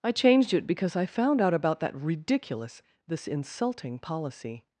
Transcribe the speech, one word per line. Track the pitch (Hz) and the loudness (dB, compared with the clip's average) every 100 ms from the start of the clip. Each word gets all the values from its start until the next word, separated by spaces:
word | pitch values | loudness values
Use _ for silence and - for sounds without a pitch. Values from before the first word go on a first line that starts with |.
"I | 226 | -2
changed | 240 254 262 247 | 4 6 6 6
it | 180 | 2
because | - 185 185 | 0 0 0
I | - | 0
found | 185 - 254 285 | -2 0 2 4
out | 190 | 2
about | 165 156 156 | 2 0 0
that | 160 | -4
ridiculous, | 135 151 165 156 269 - 113 117 - _ _ - | -4 -4 -4 0 -2 0 -8 -8 -14 _ _ -8
this | 160 - | -8 -4
insulting | 147 139 - 240 240 127 123 | -6 -6 -4 -4 -4 -10 -10
policy." | - 160 147 - 117 117 _ _ | -8 -6 -6 -8 -12 -12 _ _